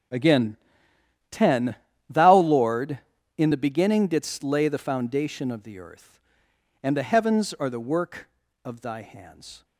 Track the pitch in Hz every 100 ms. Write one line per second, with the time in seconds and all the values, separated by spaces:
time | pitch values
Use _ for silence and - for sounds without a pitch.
0 | _ 127 151 139 110 107 _ _ _ _
1 | _ _ _ - 214 127 123 - _ _
2 | _ 160 175 190 160 143 113 117 143 131
3 | _ _ _ - 156 147 143 139 196 214
4 | 196 160 - - 139 147 151 139 - 131
5 | 120 139 147 - 131 117 110 95 85 80
6 | _ _ _ _ _ _ _ _ 135 143
7 | 123 226 220 220 196 165 135 120 117 165
8 | 170 - - _ _ _ 127 117 120 110
9 | 104 101 87 76 - - _